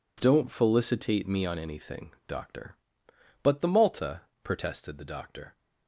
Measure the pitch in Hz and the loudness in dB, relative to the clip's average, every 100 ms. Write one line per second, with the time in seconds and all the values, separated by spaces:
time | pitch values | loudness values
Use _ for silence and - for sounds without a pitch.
0 | _ - 127 151 123 - 110 113 120 110 | _ 0 4 4 2 0 4 4 2 -2
1 | - 104 95 95 90 85 80 76 - 71 | 0 -2 0 -2 -2 -4 -6 -10 -10 -12
2 | 76 _ - 69 - 57 55 - _ _ | -12 _ -10 -10 -10 -16 -16 -20 _ _
3 | _ _ _ _ 139 139 170 196 220 - | _ _ _ _ 0 2 2 4 4 2
4 | 71 82 _ _ - - 85 - - 73 | -6 -8 _ _ -6 -4 -4 -6 -10 -12
5 | 71 71 - 71 71 _ _ _ | -10 -10 -10 -16 -18 _ _ _